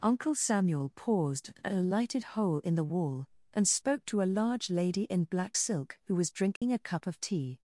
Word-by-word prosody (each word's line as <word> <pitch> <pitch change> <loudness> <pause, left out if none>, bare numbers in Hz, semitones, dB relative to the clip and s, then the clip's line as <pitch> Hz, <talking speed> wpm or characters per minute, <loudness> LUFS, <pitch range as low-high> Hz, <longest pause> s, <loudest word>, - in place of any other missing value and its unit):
Uncle 250 +8 +3
Samuel 185 - +2
paused 155 - -1
at 200 - -2
a 190 - +2
lighted 225 +7 +1
hole 200 -9 0
in 170 +2 0
the 165 -2 +1
wall 150 -5 -2 0.3
and 205 -3 +3
spoke 275 +8 +3
to 210 -3 0
a 190 0 +2
large 225 0 0
lady 180 +3 +1
in 180 -6 0
black 185 +4 -1
silk 160 - 0
who 195 - -1
was 175 -3 +2
drinking 200 +6 0
a 240 - +2
cup 175 -4 -6
of 175 - -6
tea. 135 - -3
185 Hz, 200 wpm, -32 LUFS, 165-215 Hz, 0.3 s, Uncle